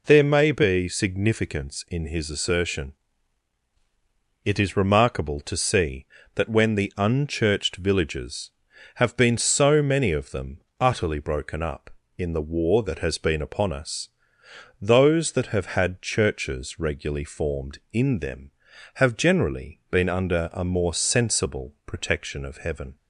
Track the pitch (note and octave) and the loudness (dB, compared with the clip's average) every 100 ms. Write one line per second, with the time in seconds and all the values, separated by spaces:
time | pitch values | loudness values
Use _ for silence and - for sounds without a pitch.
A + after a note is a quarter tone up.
0 | - D3 C#3+ D3 D3+ C3+ G2 F#2 F2+ - | 8 6 8 4 4 4 2 2 0 -2
1 | G#2 F#2 G#2 - E2+ D2+ C#2 - - E2+ | -2 0 0 0 -4 -6 -8 -12 -8 -6
2 | D2+ E2 D#2 D2 - F2 E2+ - C#2 - | -4 -4 -6 -6 -2 0 0 -4 -10 -14
3 | _ _ _ _ _ _ _ _ _ _ | _ _ _ _ _ _ _ _ _ _
4 | _ _ _ _ G#2+ G2+ G2 - G2 G#2 | _ _ _ _ -4 0 0 2 4 6
5 | A#2+ - D2+ D2 - F2+ - G2+ D#2 C2 | 4 2 -6 -8 -6 -6 0 2 0 -4
6 | _ - _ - - A2 A2 G#2 G2+ - | _ -20 _ -4 0 2 2 2 0 0
7 | G#2 C3 C#3+ - A2 G2 - - F#2 G2 | 2 2 -2 0 0 2 -2 -4 0 0
8 | D#2 C#2 A#1+ - - _ _ - - - | 0 -6 -10 -12 -16 _ _ -20 -20 -2
9 | B2 - A#2+ A#2 - - C#3+ D3+ C#3+ C3+ | -2 4 2 4 0 4 4 4 4 0
10 | A#2+ D2+ C2+ C#2 C2+ C2+ _ _ B2+ A#2+ | 2 0 -4 -8 -8 -14 _ _ 0 0
11 | F2 D2+ D#2 D2 - D#2 D#2+ C#2 - - | -2 -4 -2 -4 -4 -6 -6 -8 -16 -20
12 | _ - F2 D#2+ D#2 E2 E2 A2 D#2+ D#2 | _ -8 -4 -4 -2 0 2 2 0 -4
13 | E2 - - D#2 D2+ - G2+ C#2+ - - | -4 -2 -2 -2 -4 -4 -4 -4 -10 -12
14 | - _ _ _ - - - _ G2+ A#2+ | -12 _ _ _ -20 -20 -20 _ 4 6
15 | D3 E3 D#3 - - G#2+ - - F2+ F#2 | 6 4 0 -4 0 -2 -2 0 0 -2
16 | - - G#2 - - C2 - - D#2 C#2+ | -4 2 2 0 -8 -8 -10 -6 -4 -4
17 | D2+ D2 D2+ - D2+ C#2 C#2 - _ A2 | -4 -4 -8 -4 -4 -2 -8 -14 _ -2
18 | C#3 G#2+ C#2+ C2 C#2 _ _ - - - | 0 0 -4 -10 -16 _ _ -20 -20 0
19 | C3 A2+ D#3+ F#3 F2 B1+ C2+ - _ F2+ | 0 2 2 2 0 -4 -12 -18 _ 0
20 | F2+ F2+ F#2 E2+ E2 - F2+ F2+ F2 E2 | 0 0 0 0 -2 -4 -2 0 0 -2
21 | - B2 A#2 - D#2 C#2 C2 _ - - | 0 0 0 -2 -2 -6 -12 _ -14 -12
22 | - D#2+ - C#2+ C#2 - E2+ D2+ C2+ C2 | -4 -4 -4 -10 -10 -8 -8 -8 -12 -14